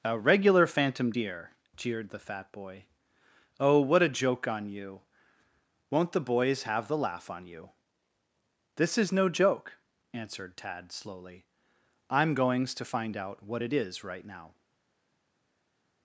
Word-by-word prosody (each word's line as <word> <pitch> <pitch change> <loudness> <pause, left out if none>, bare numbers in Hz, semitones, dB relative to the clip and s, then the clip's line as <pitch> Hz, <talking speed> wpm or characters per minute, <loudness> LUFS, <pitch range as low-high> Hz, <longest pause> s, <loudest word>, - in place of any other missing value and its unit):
"A 115 +1 -1
regular 190 - +7
phantom 135 -5 0
deer," 105 -8 -6 0.2
jeered 115 -5 -6
the - - -11
fat 95 0 -12
boy. 95 -2 -15 0.7
"Oh, 145 +1 +6
what 165 +6 +5
a 175 - +6
joke 125 -1 -1
on 105 -3 -4
you. 100 -1 -13 0.9
Won't 165 +4 +1
the 190 - +1
boys 125 +1 0
have 110 -1 -3
the 155 - -2
laugh 85 - -5
on 90 +1 -12
you?" 85 -2 -18 1.1
"This 165 +5 +1
is 215 -5 +2
no 190 0 +3
joke," 185 +4 +1 0.4
answered 100 -5 -11
Tad 90 0 -11
slowly. 90 -2 -14 0.6
"I'm 150 +4 +3
goings 130 -1 0
to - - -8
find 110 -2 -5
out 100 0 -9
what 120 +4 -6
it 120 - -5
is 90 -11 -3
right 90 +2 -11
now." 85 -6 -18
120 Hz, 145 wpm, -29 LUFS, 95-140 Hz, 1.1 s, regular